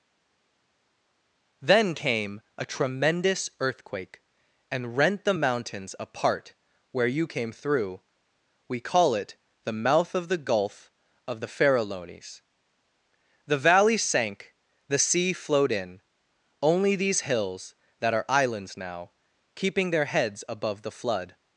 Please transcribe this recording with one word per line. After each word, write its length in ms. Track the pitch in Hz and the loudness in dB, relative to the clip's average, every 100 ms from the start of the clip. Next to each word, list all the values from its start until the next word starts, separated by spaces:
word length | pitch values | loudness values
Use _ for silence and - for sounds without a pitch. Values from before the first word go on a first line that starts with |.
| _ _ _ _ _ _ _ _ _ _ _ _ _ _ _ _ | _ _ _ _ _ _ _ _ _ _ _ _ _ _ _ _
Then 320 | 135 202 208 | 4 6 6
came 480 | 151 143 113 101 101 _ - | 0 0 0 -2 -8 _ -10
a 80 | 127 | -10
tremendous 840 | - 135 131 147 175 180 185 - _ | -2 -2 2 2 2 0 0 -6 _
earthquake 600 | 131 120 - 98 92 - _ _ _ _ _ | -2 -2 -10 -10 -10 -18 _ _ _ _ _
and 280 | 131 120 120 | -6 -4 2
rent 260 | 160 202 | 2 2
the 100 | - | -2
mountains 640 | 185 139 120 113 104 95 - | 0 0 0 -6 -12 -12 -12
apart 540 | 113 - 135 95 - _ _ _ _ | -14 -2 0 0 -8 _ _ _ _
where 140 | 127 120 | -2 0
you 200 | 143 165 | 0 -4
came 260 | 139 113 | -4 -6
through 480 | 110 143 143 98 92 _ _ _ _ _ _ _ | -6 -2 -2 -2 -8 _ _ _ _ _ _ _
we 140 | 127 | -8
call 340 | - 180 165 | 0 4 4
it 220 | 107 92 - _ _ | 2 -4 -14 _ _
the 100 | - | -6
Mouth 400 | 110 117 156 175 | -2 2 4 2
of 140 | 185 170 | -4 -4
the 100 | 175 | -6
Gulf 520 | 131 113 101 - - _ _ _ - | 0 0 0 -6 -20 _ _ _ -10
of 140 | 113 | -8
the 80 | 117 | -10
Farallones 920 | - 147 127 104 95 87 87 - - _ _ _ _ _ _ _ _ _ _ - | 2 4 4 0 -8 -12 -16 -18 -20 _ _ _ _ _ _ _ _ _ _ -4
the 120 | 143 | 2
valley 380 | 156 185 214 220 | 4 6 6 2
sank, 580 | - 135 110 98 - _ _ _ _ | 0 0 0 -6 -18 _ _ _ _
the 120 | 139 | -2
sea 320 | - 175 180 | 2 2 0
flowed 400 | 175 - 147 139 | -4 0 2 2
in, 280 | 104 92 92 _ _ _ _ _ _ | 0 -6 -14 _ _ _ _ _ _
only 320 | 147 175 202 | 2 2 2
these 280 | 196 196 185 | 2 0 -2
hills 520 | - 120 98 92 - _ _ _ | 0 -2 -2 -6 -14 _ _ _
that 140 | 113 | 0
are 100 | 110 - | 0 2
islands 460 | 135 131 110 95 | 2 2 -2 -10
now 360 | - 92 87 87 _ _ _ _ | -10 -10 -10 -14 _ _ _ _
keeping 360 | - 190 196 185 | -6 -4 -2 0
their 160 | 165 143 | 0 0
heads 360 | 160 117 104 - | 0 0 -4 -12
above 320 | 110 113 104 | -6 -4 -4
the 120 | 107 | -10
flood. 420 | - 123 104 90 - _ | -6 -4 -2 -4 -16 _